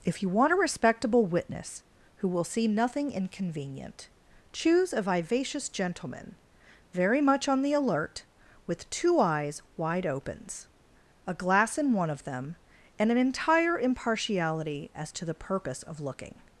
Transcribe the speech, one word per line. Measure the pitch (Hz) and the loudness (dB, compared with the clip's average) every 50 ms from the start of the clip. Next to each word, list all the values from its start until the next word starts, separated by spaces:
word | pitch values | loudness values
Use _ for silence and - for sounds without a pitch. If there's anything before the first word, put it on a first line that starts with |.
| - | -2
If | 180 - - 202 | -2 -2 -2 -2
you | 185 | 0
want | 180 214 262 311 | 4 4 4 4
a | 359 | 4
respectable | 370 370 294 - - - 226 226 - - 220 214 240 220 | 2 2 0 0 4 4 4 4 4 0 4 4 4 4
witness | 170 165 170 - - - 170 165 - - - _ _ _ _ - _ _ | 4 0 -2 -2 -2 -10 -10 -10 -12 -16 -16 _ _ _ _ -20 _ _
who | - - | -4 -2
will | 185 180 175 170 | 0 0 0 -2
see | - - 233 226 | 0 0 0 0
nothing | 220 208 214 233 247 - 294 285 285 | 2 2 2 2 0 0 -4 -4 -4
inconvenient, | - 196 190 185 - - 196 175 156 156 135 139 135 135 127 - - - - - _ _ _ _ - - _ _ | -4 -4 -6 -6 -6 -6 -6 -6 -4 -6 -8 -8 -10 -12 -12 -14 -16 -18 -20 -20 _ _ _ _ -20 -20 _ _
choose | - - - 320 330 359 370 349 - | -12 0 4 4 6 6 4 2 0
a | 226 | -2
vivacious | 185 196 180 175 165 160 233 254 269 - - 285 - - | 0 2 0 0 0 0 0 0 0 -2 -6 -6 -6 -6
gentleman, | - - 190 180 175 - - 165 - - - - - - _ _ _ - - - - - _ _ | -4 -2 -2 -2 -4 -6 -10 -12 -12 -12 -14 -18 -18 -20 _ _ _ -20 -20 -20 -20 -20 _ _
very | - 180 180 196 240 294 | 0 0 2 4 4 4
much | 294 269 269 269 - | 4 4 4 2 2
on | 285 269 262 | 0 0 2
the | 269 285 294 | 2 2 2
alert, | 294 285 240 175 147 156 - - - - _ _ _ - - - - _ | 2 2 2 0 0 -2 -4 -8 -16 -16 _ _ _ -20 -20 -20 -14 _
with | - 170 - - - | -6 -6 -6 -6 -10
two | - - - 349 349 311 | -6 0 2 4 4 6
eyes | 220 175 156 151 147 147 156 - - - - | 4 4 2 0 -2 -4 -6 -10 -16 -16 -8
wide | - 165 160 165 185 175 | -4 -2 -2 -2 0 -2
opens, | 160 135 139 - - - - - - - - - - _ _ _ _ _ - _ _ _ _ _ | -2 -4 -4 -6 -8 -12 -10 -12 -14 -14 -14 -14 -18 _ _ _ _ _ -20 _ _ _ _ _
a | - 180 | -10 -8
glass | - 180 185 185 196 220 220 - | -4 0 2 4 4 4 2 0
in | 311 294 277 233 | 0 2 2 2
one | 196 175 156 | 2 2 -2
of | 147 - - | -2 -6 -6
them, | 151 135 127 131 143 170 - _ _ - - - - _ | -8 -8 -8 -8 -10 -12 -14 _ _ -20 -20 -20 -20 _
and | - 214 220 | 0 2 4
an | 233 | 4
entire | 247 254 262 254 - - - 320 330 330 339 339 | 4 4 2 0 0 2 4 4 4 4 2 2
impartiality | - 233 254 254 - - 233 220 - - - 208 180 165 160 160 160 156 160 147 143 156 - _ | 2 2 0 0 0 0 0 0 0 0 -2 0 0 0 0 -2 -2 -4 -6 -6 -8 -8 -12 _
as | - 156 - | -12 -12 -10
to | - - 175 | -10 -8 -6
the | 165 160 | -6 -8
purpose | - - - 190 190 - 131 131 - - | -8 -4 -4 -4 -4 -4 -6 -10 -8 -10
of | - 160 147 | -14 -12 -8
looking. | 147 135 123 - - - - - - - _ _ | -8 -8 -8 -10 -14 -16 -18 -20 -20 -20 _ _